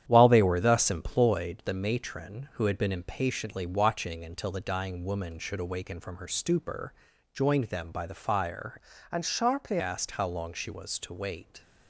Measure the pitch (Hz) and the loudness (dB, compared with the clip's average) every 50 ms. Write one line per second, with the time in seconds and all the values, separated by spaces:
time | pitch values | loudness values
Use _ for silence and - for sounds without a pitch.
0 | _ - 117 117 120 120 120 113 101 92 87 90 95 117 117 110 - - 98 82 | _ 8 10 10 10 12 10 8 8 6 4 4 4 4 4 4 2 0 -2 -2
1 | - - - 131 123 117 101 87 87 87 87 - _ 117 95 95 98 104 120 123 | -4 -2 2 4 4 4 4 2 -2 -6 -8 -6 _ -4 -4 -2 -2 -2 -2 -2
2 | - - - 87 85 92 101 117 139 - - - 113 104 98 - 107 101 95 90 | -4 -8 -12 -12 -12 -12 -12 -12 -14 -14 -4 0 0 0 2 2 0 0 0 -2
3 | 90 - - - 131 131 - - - 110 101 98 90 87 90 101 104 110 110 - | -6 -10 -4 -2 -2 -2 0 -2 -8 -6 -6 -6 -6 -2 0 2 2 2 2 0
4 | - 87 82 82 82 82 85 - - 98 90 95 - - 95 92 95 92 92 87 | -6 -8 -8 -8 -10 -10 -8 -6 -6 -4 -4 -4 -4 -4 -4 -2 -4 -4 -6 -6
5 | 87 92 101 101 92 85 82 80 - - 104 90 90 87 92 92 92 - 95 85 | -4 -2 -2 -2 -4 -6 -8 -10 -8 -8 -6 -6 -4 -4 -4 -6 -6 -8 -10 -10
6 | - - 87 90 92 - - - - - 175 165 - - - - - - - _ | -10 -12 -12 -10 -8 -6 -6 -4 0 0 0 0 0 -4 -8 -6 -8 -10 -14 _
7 | _ _ _ _ _ _ _ - 135 139 147 143 120 - 104 87 82 85 - 92 | _ _ _ _ _ _ _ 0 2 2 4 2 0 0 -4 -6 -6 -6 -6 -8
8 | 87 87 95 - - - 107 98 92 85 87 - - 113 - - _ - - - | -6 -6 -10 -8 -2 0 0 0 0 -2 -4 -8 -12 -12 -14 -14 _ -20 -20 -20
9 | - - - 170 165 - - - 233 240 269 277 - - 214 175 98 90 90 - | -12 -6 -6 -4 -4 -4 -2 0 0 0 0 0 -4 -4 -4 -2 -2 -4 -4 -6
10 | - - - - 101 90 90 87 82 82 85 - - - 92 92 92 - - - | -8 -6 -2 -2 -2 -2 -2 -6 -6 -8 -8 -10 -10 -10 -10 -10 -10 -8 -8 -10
11 | - - 101 90 98 98 87 82 - _ _ - - _ _ _ _ | -8 -12 -10 -8 -6 -6 -6 -8 -14 _ _ -20 -20 _ _ _ _